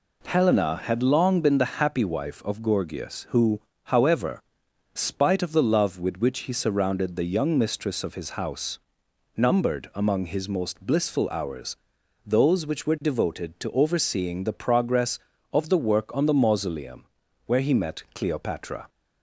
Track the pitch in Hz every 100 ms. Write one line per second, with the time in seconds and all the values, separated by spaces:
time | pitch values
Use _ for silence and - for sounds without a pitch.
0 | _ _ - 180 185 113 80 82 - 117
1 | 127 151 185 185 151 139 131 - 147 -
2 | 98 80 73 - - 104 113 101 85 73
3 | 58 - - 120 113 107 _ _ - 123
4 | 139 160 82 62 _ _ _ _ _ -
5 | - - 143 185 165 156 120 110 101 92
6 | 90 90 120 127 - 123 113 101 95 95
7 | 92 90 87 98 151 151 110 - 104 -
8 | 85 - 80 - 90 71 - - _ _
9 | _ _ _ - 123 190 90 73 - 98
10 | 104 98 87 95 95 95 90 - 98 160
11 | - - 104 82 71 64 - - _ _
12 | _ _ 107 107 143 180 151 151 - 156
13 | 156 123 90 - 85 - - 127 156 170
14 | - 101 90 87 95 - - 120 120 123
15 | 123 - _ _ _ 147 156 180 113 107
16 | - 135 151 147 117 107 95 80 65 60
17 | _ _ _ _ - 127 135 123 82 -
18 | - - 95 78 110 85 - - - _
19 | _ _